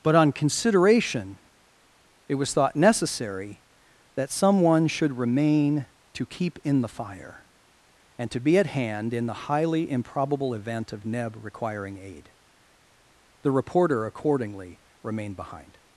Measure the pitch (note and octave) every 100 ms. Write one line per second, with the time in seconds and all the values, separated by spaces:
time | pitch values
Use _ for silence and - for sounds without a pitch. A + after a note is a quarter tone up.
0 | D#3+ E3 D3+ - D3+ - A#3 G3 F#3 A3+
1 | - B2+ F#2+ G2+ _ _ _ _ _ _
2 | _ _ - C#3 C#3 - C3+ D3 F#3+ A3+
3 | D#3+ - A2 F#2+ G2+ G#2 _ _ _ _
4 | _ - C3+ - G3 G3 E3+ D#3+ D#3+ -
5 | D#3 B2 A#2+ B2+ D3+ D3+ D3 D3 B2 _
6 | _ - B2+ - F3 - D3 C#3 A#2 -
7 | G#2 F#2+ C#2 - _ _ _ _ _ _
8 | _ - A#2+ B2 C3+ F3+ E3 C#3 A#2 G#2+
9 | A2+ A#2 A#2+ G#2 - D3 E3 D#3+ E3 C3
10 | - D3 C#3 C#3+ C3+ A2 G#2 A#2 A2 A2
11 | A2 A#2+ A#2 A2 A2 - A2+ G#2 G2 G2
12 | F#2+ D#2 - _ _ _ _ _ _ _
13 | _ _ _ _ C#3+ C3+ - F3+ F3 B2
14 | A2 - D#3 C#3+ A2 G2+ F2+ E2 _ _
15 | A#2 A2 G#2 F#2 F2+ D#2+ - - _